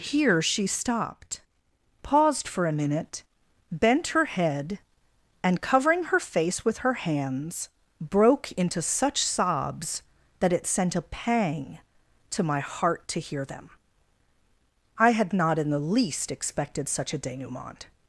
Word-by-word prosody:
Here 270 - +3
she 195 +5 +2
stopped, 230 +4 -3 0.6
paused 300 -1 +3
for 180 - -2
a 160 - 0
minute, 150 +1 -3 0.5
bent 240 - +2
her 320 - +6
head, 170 - -2 0.6
and 180 -1 +2
covering 320 +7 +3
her 370 +3 +3
face 175 - -2
with 225 -1 0
her 255 0 +1
hands 145 - -4 0.3
broke 215 - +4
into 180 -1 -1
such 270 - +2
sobs - - -1 0.4
that 185 -4 +2
it 170 - -1
sent 180 -3 +1
a 175 - 0
pang 185 - -3 0.5
to - - -1
my 145 -3 -1
heart 170 +4 -2
to - - -2
hear 145 -3 -6
them. 135 - -14 1.3
I 225 +1 +8
had 220 -6 +1
not 160 -4 +2
in 150 -1 -1
the 145 -1 0
least 165 - 0
expected 145 +1 -5
such 145 +1 -2
a - - -2
denouement. 130 -2 -11
175 Hz, 140 wpm, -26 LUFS, 150-235 Hz, 1.3 s, I